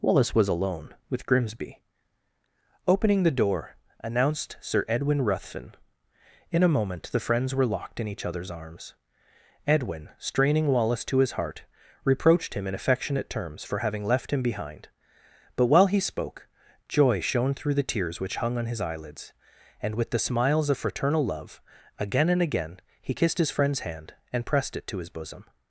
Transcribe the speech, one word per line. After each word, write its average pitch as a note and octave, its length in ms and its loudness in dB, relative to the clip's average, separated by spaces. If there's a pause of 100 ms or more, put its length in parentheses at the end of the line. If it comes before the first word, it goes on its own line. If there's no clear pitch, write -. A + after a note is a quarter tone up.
Wallace D3+ 300 4
was G#2+ 140 4
alone, F2 480 -2 (160)
with - 160 -4
Grimsby, A2+ 520 0 (1080)
opening G3 340 4
the F3 80 4
door, G2+ 460 0 (280)
announced B2+ 560 -2
Sir - 280 0
Edwin C#3+ 340 0
Ruthven. F#2 540 -2 (760)
In E3+ 140 4
a E3+ 120 6
moment F#2+ 360 -2
the A#2+ 80 2
friends B2+ 340 0
were C3 140 2
locked - 320 -4
in A2 80 -2
each G2+ 180 -8
other's F2+ 240 -4
arms. E2 460 -12 (720)
Edwin, G#2 500 0
straining D3+ 520 2
Wallace A#2+ 360 2
to C3 140 2
his C3 140 2
heart, D#2+ 320 -6 (380)
reproached D#3+ 520 4
him G2 100 -2
in G2 80 -2
affectionate - 560 -2
terms E2 340 -6
for G2+ 160 -4
having G#2 240 -2
left A#2 300 0
him C3+ 80 0
behind; F#2+ 460 -6 (680)
but B2 120 4
while D#3+ 180 8
he F#3+ 140 2
spoke, - 480 -6 (400)
joy B2+ 320 4
shone B2+ 340 0
through C#3+ 220 -2
the C#3 80 2
tears F2 360 -4
which - 180 -4
hung A#2+ 200 -2
on A#2+ 80 -2
his A2+ 160 -4
eyelids, D#2+ 520 -8 (500)
and G#2+ 100 -2
with A2+ 160 -2
the A#2 80 -2
smiles C#3 540 2
of C3+ 80 0
fraternal C#3+ 440 0
love, D#2 380 -6 (380)
again A#2+ 300 0
and F3+ 120 2
again F#2 380 -2 (240)
he - 100 -4
kissed - 240 0
his A#2+ 140 0
friend's C#3+ 300 0
hand, D#2+ 340 -8 (180)
and A#2+ 140 -4
pressed - 280 -2
it - 120 -6
to - 100 -6
his E2+ 140 -6
bosom. D#2+ 340 -10 (240)